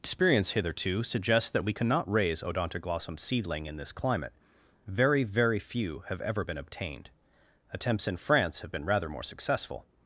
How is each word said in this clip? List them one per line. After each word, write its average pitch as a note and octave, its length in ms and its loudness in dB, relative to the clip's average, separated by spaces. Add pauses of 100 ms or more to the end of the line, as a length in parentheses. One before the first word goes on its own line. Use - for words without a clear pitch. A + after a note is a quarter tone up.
Experience C#3+ 500 4
hitherto F#2 500 0
suggests A2+ 480 2
that G#2 120 2
we G#2+ 100 0
cannot A#2+ 380 0
raise G2 320 2
Odontoglossum E2+ 760 -4
seedling E2+ 460 -2
in D2+ 100 -8
this D2 160 -8
climate; G#2+ 400 -2 (540)
very, C3 380 4
very A2+ 340 4
few G2 500 -4
have F#2 140 -4
ever G#2+ 200 -2
been F2 160 -4
obtained. D2 540 -8 (640)
Attempts - 340 0
in F#2 100 0
France A2 440 2
have D#2 100 -10
been D2 140 -6
rather G2 240 2
more C#2+ 160 -6
successful. - 640 -4 (180)